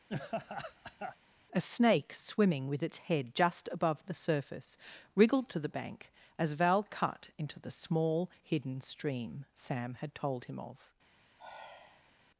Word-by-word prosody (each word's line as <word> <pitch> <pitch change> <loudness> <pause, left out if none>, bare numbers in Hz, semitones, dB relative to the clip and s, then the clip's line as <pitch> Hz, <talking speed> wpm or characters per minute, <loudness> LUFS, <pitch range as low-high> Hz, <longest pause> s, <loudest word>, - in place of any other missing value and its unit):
A - - +3
snake 225 - +5
swimming 170 -11 +2
with 145 0 -2
its 165 -1 -3
head 140 -9 -1
just 175 -1 +3
above 170 -3 0
the 180 - -5
surface 155 -4 -2 0.4
wriggled 235 +5 +7
to - - -3
the 150 -2 -3
bank - - -9 0.3
as 165 -2 +1
Val 175 +7 +5
cut 200 - -3
into 150 -4 -6
the - - -8
small 160 +1 +1
hidden 135 -5 -3
stream 135 0 -5
Sam 125 -3 -5
had 150 +3 -9
told 130 -4 -3
him 65 - -9
of. 65 - -14
160 Hz, 130 wpm, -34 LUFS, 140-175 Hz, 0.4 s, wriggled